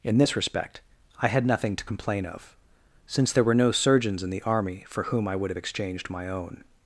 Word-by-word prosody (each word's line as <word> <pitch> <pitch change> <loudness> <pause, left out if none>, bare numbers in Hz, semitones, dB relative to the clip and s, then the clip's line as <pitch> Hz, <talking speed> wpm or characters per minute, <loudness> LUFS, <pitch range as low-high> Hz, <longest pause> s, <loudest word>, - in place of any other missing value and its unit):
In 115 -1 +2
this 140 +1 +5
respect - - -3 0.4
I - - +5
had 125 +1 +2
nothing 110 -4 +1
to - - -7
complain 100 -3 -4
of, 85 - -13 0.5
since 130 -2 +1
there 125 - +6
were 115 0 +4
no 120 -1 +5
surgeons 115 -9 +4
in 95 - -5
the 95 +3 -6
army 100 -4 -1
for - - -4
whom 115 -4 -1
I 95 - -3
would 95 0 -2
have 90 - -5
exchanged 90 0 -6
my 90 0 -7
own. 95 -2 -8
105 Hz, 220 wpm, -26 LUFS, 95-120 Hz, 0.5 s, there